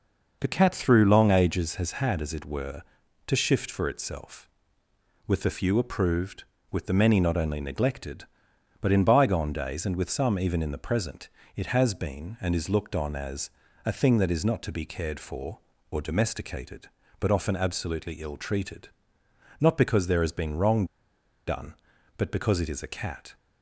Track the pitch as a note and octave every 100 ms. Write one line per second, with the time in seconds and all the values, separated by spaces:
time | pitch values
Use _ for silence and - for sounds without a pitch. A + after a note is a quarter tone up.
0 | _ _ _ _ C3+ - F#3 - - A#2
1 | G2+ G#2+ A2 F#2+ F2+ F2+ D#2+ - F2+ -
2 | C3 F2+ D2 D#2 D2+ D2 C2+ C#2+ - _
3 | _ _ - C3 - C#3 - - D2+ -
4 | - - - - _ _ _ _ _ _
5 | _ _ - G2 G2 - F#2 G#2 B2 -
6 | F#2 E2+ F#2+ - - _ _ F2+ - F#2
7 | A2 G#2 F2 E2+ D#2+ D2+ C#2 C2+ B2+ -
8 | D2+ C#2 - _ _ _ _ _ G2+ G2
9 | F#2+ B2+ B2+ F2 D2+ D2+ C2+ D2 G#2 F2+
10 | F#2 - C3 F#2+ F2+ E2+ D#2 C#2+ - A#2+
11 | E2+ - - _ - - - B2+ B2+ F#2+
12 | D#2 C#2 E2 A#2 F2+ E2+ D2+ G2+ - F2
13 | D2 D2 C#2 C#2+ - _ _ _ - -
14 | C3+ A#2 F2+ E2 G2+ G#2 - D#2+ D#2 -
15 | D#2+ D2+ - C2+ C#2 A#2 _ _ _ D#2
16 | D2 E2+ A2+ - - C#2 - - - _
17 | _ _ F#2+ G2+ - F#2 F#2 - F2 D#2+
18 | E2+ D#2 D#2 D2 - G2+ F#2+ - - _
19 | _ _ _ _ _ - D#3 D#3+ - G#2+
20 | F2+ F2 E2 - D#2+ D2+ G2+ A2+ F#2+ _
21 | _ _ _ _ - C2 - - _ _
22 | _ - G2+ G2 - F2+ D#2 C#2+ D2 -
23 | F#2 C#2 - - _ _